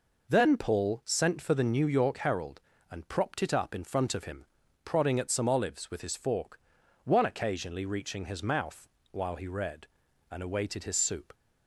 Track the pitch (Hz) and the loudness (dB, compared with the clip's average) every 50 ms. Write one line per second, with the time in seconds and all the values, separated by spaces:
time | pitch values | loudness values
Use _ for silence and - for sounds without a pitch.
0 | _ _ _ _ _ - 131 214 240 311 285 233 - - 110 101 101 101 110 120 | _ _ _ _ _ 4 4 6 8 6 6 4 4 2 4 4 4 2 0 -2
1 | _ - - - 160 170 170 - - - 156 135 123 117 113 131 151 151 139 135 | _ -4 0 2 2 2 0 -2 0 0 2 4 4 2 4 2 2 4 4 4
2 | 123 139 - - - 151 117 92 80 71 67 - _ _ _ _ _ _ - 85 | 4 2 0 0 0 0 0 0 -2 -6 -10 -16 _ _ _ _ _ _ -12 -12
3 | 80 _ - - 147 - - - 196 - - 123 90 - - 95 87 - - 135 | -12 _ 0 0 0 0 0 -4 -2 0 0 -2 0 -2 -6 -8 -8 -2 0 0
4 | 135 120 - 95 - 92 76 67 - _ _ _ _ _ _ _ _ - - 165 | 0 0 -2 -6 -6 -8 -12 -12 -16 _ _ _ _ _ _ _ _ 0 2 2
5 | 147 143 127 123 123 - - - 120 120 131 131 110 80 78 - - - - 87 | 4 4 2 2 0 0 0 0 2 2 2 2 0 -2 -4 -10 -10 -10 -8 -8
6 | - 85 - - - 135 117 92 - - - _ _ _ _ _ _ _ _ _ | -6 -8 -8 -4 -2 -2 -2 -2 -4 -8 -16 _ _ _ _ _ _ _ _ _
7 | _ 120 165 240 233 - - - 120 110 95 87 - 90 85 90 95 98 101 101 | _ 2 4 4 4 2 -2 -2 -2 -2 -2 -2 -6 -8 -6 -6 -4 -4 -4 -4
8 | 95 - - 101 92 80 101 85 101 107 143 151 92 76 - - - _ _ _ | -6 -6 -8 -8 -6 -6 -8 -6 -2 -2 -2 -2 -4 -6 -10 -16 -20 _ _ _
9 | _ _ - 95 92 90 87 76 92 90 90 101 98 85 73 78 - _ _ _ | _ _ -6 -4 -4 -4 -4 -6 -8 -6 -4 -4 -4 -4 -6 -10 -18 _ _ _
10 | _ _ _ _ _ _ 85 85 92 92 95 104 104 104 - - - 101 - - | _ _ _ _ _ _ -10 -8 -6 -4 -2 -2 -2 -2 -6 -8 -8 -4 -2 -2
11 | - - 98 76 - _ - _ _ _ _ _ _ | 0 -2 -2 -6 -8 _ -20 _ _ _ _ _ _